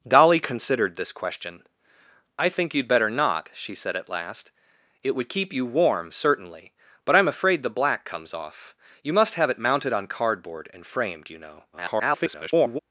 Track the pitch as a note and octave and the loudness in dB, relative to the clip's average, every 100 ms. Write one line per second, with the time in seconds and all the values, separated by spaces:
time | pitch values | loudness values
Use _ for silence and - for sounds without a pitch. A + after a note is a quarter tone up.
0 | A#2 C3 D#3+ E3 - A#2+ - B2+ G2 E2+ | 8 8 8 6 0 -6 -2 0 0 -2
1 | F2+ - F2+ - F2 F2 _ _ _ _ | -10 -6 -8 -8 -14 -16 _ _ _ _
2 | _ _ _ - E3+ F3+ E3+ D3 A#2+ B2 | _ _ _ -4 -2 0 -2 -2 2 2
3 | A2 B2 C#3+ D#2+ - - - G2 G2 F2+ | 4 0 0 -2 -6 -16 -12 -8 -6 -6
4 | - F2 F2 - - _ _ _ _ _ | -6 -8 -8 -12 -18 _ _ _ _ _
5 | C3 C3 A#2+ G3 F#3+ C3+ B2 C3 E3+ F#2+ | -4 -2 -4 -4 -4 -4 -2 2 2 2
6 | E2+ - D3+ C#3+ F2+ E2 F#2 _ _ _ | -4 -2 0 0 -4 -16 -20 _ _ _
7 | - E3+ F3+ - F#3 F3 B2 A2 C#3 A#2+ | 2 4 4 2 0 0 -2 0 0 0
8 | - E2 D#2+ E2 D#2 - - _ _ - | -6 -12 -10 -10 -12 -16 -20 _ _ -12
9 | C#3+ F#3 G#3+ E3+ D3 A#2+ A#2+ C#3 C#3 A2 | -2 2 2 2 0 0 0 0 0 -4
10 | G2 - A#2 G2+ E2+ E2 - F#2 - C3 | -4 -2 -2 -2 -6 -12 -14 -20 -8 -4
11 | G#2+ E2 D2 D#2+ D#2 D#2 _ F2 F2 A2 | -4 -6 -16 -18 -18 -20 _ -12 -4 -2
12 | A#2+ D3 D#3 - D#2 E3 B2+ B2 _ | 0 -2 -4 -6 0 2 2 -2 _